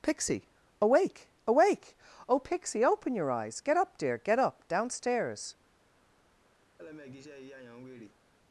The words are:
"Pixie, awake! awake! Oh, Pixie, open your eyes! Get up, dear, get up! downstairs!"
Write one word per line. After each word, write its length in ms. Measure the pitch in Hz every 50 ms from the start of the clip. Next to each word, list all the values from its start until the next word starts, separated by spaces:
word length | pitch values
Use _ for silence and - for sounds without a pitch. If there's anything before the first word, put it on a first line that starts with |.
| -
"Pixie, 460 | - 311 - - - 143 98 - _ _ _ _ _ _ _
awake! 500 | 208 220 262 320 392 - - - - _ _ _ _
awake! 520 | - 233 294 349 415 339 - - - - _ - - - - - -
Oh, 100 | 247 285
Pixie, 460 | - - - 349 - - - 214 233
open 320 | 302 427 427 - 302 254
your 160 | 208 156 135
eyes! 260 | 123 117 110 110 -
Get 200 | - _ 269 311
up, 200 | 349 381 - _
dear, 220 | - 160 131 120 113
get 200 | _ 196 220 262
up! 300 | 254 160 - _ _ _
downstairs!" 880 | 165 190 226 247 - - - 240 247 233 180 127 107 - - - - _ _ _ _ _ _ _ _ _ _ _ _ _ _ _ _ _ _ _ _ _ _ _ _ _ 175 160 156 151 143 131 127 139 135 151 143 139 131 135 135 131 127 120 117 120 127 131 127 120 113 98 _ _ _ _ _ _ _ _